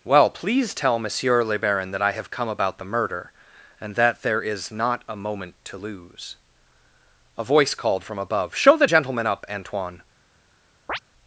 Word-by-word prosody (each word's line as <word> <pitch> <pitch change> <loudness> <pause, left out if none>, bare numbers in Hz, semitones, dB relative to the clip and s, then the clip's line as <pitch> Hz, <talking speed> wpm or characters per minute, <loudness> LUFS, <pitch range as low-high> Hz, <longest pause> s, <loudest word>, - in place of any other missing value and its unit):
"Well, 145 +3 +6
please 230 +4 -1
tell 115 - +1
monsieur 120 +2 +1
le 110 -2 -2
baron 100 -3 0
that 95 +1 -5
I 100 0 +3
have 110 -1 -9
come 120 -2 -4
about 95 -3 -2
the 95 - -11
murder 100 -4 -3 0.5
and 105 -1 -10
that 120 +1 +3
there 110 - +1
is 100 -4 -5
not 120 +3 -2
a - - -8
moment 100 -3 -9
to - - -11
lose." 95 -3 -12 1.0
A - - -4
voice - - +4
called 95 - -2
from 110 -2 -9
above: 100 -1 -3
"Show 280 +3 +8
the 300 - +6
gentleman 135 - +4
up, 100 - -2
Antoine." 95 -3 -7
105 Hz, 170 wpm, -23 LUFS, 100-120 Hz, 1.0 s, Show